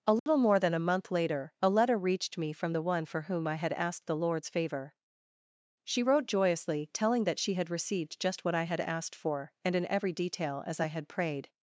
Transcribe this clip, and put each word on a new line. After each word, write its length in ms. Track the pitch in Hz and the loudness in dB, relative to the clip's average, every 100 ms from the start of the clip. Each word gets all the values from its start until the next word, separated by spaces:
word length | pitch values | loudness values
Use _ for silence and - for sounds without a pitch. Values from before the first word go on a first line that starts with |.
| - | 4
A 80 | |
little 220 | 220 - 302 | 2 4 4
more 220 | 233 196 | 6 6
than 140 | 180 | 4
a 60 | 165 | 2
month 320 | 170 185 - | 2 0 0
later, 420 | 175 165 143 143 _ | -2 0 -2 -6 _
a 80 | 190 | 2
letter 300 | 202 240 226 | 4 4 2
reached 400 | 185 185 - - | 0 -2 -4 -4
me 140 | 156 | -6
from 200 | 151 170 | -4 -2
the 100 | 165 | 0
one 220 | 165 175 | 0 -2
for 180 | 160 165 | -2 -6
whom 260 | 156 180 160 | -4 -2 -2
I 80 | 156 | -2
had 160 | 160 | -2
asked 340 | - 170 - - | -2 -4 -4 -4
the 100 | 156 | -2
Lord's 320 | 170 165 - | 0 -2 -2
favor. 460 | 175 160 139 139 _ _ _ _ _ _ _ _ _ | -4 -2 -4 -8 _ _ _ _ _ _ _ _ _
She 220 | - - | -6 0
wrote 240 | 240 285 254 | 4 2 2
joyously, 640 | 202 190 170 - 151 151 | 2 2 2 -2 -2 -4
telling 320 | - 214 240 | 0 2 2
that 140 | 190 - | 2 0
she 160 | - | -2
had 160 | 185 170 | -2 -2
received 480 | 170 - 196 156 - | -4 -2 -4 -4 -2
just 260 | 185 - | -4 -2
what 80 | 180 | -2
I 120 | 170 | 0
had 180 | 165 165 | 0 -2
asked 340 | - 165 - | -2 -4 -6
for, 380 | - 160 143 139 _ | -6 -4 -4 -6 _
and 100 | 185 | -2
in 140 | 180 175 | 0 0
every 240 | 196 196 | 0 -2
detail 540 | 165 175 - 156 139 - | -2 -4 -2 -4 -4 -6
as 140 | 160 | -4
I 60 | 156 | -4
had 200 | 160 147 | -4 -6
prayed. 420 | - 170 143 - _ | -4 -2 -4 -8 _